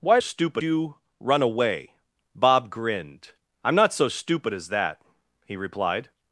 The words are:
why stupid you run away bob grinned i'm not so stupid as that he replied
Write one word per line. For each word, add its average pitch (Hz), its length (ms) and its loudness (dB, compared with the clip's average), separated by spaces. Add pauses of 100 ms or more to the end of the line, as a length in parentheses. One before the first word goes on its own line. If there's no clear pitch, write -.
why 214 180 4
stupid 165 440 -2
you 160 380 -2 (200)
run 139 240 2
away 113 520 0 (400)
bob 127 340 4
grinned 95 640 -8 (340)
i'm 135 100 2
not 208 180 4
so 135 160 0
stupid 147 440 -4
as 87 160 -10
that 92 320 -4 (460)
he 101 100 -10
replied 98 540 -4 (200)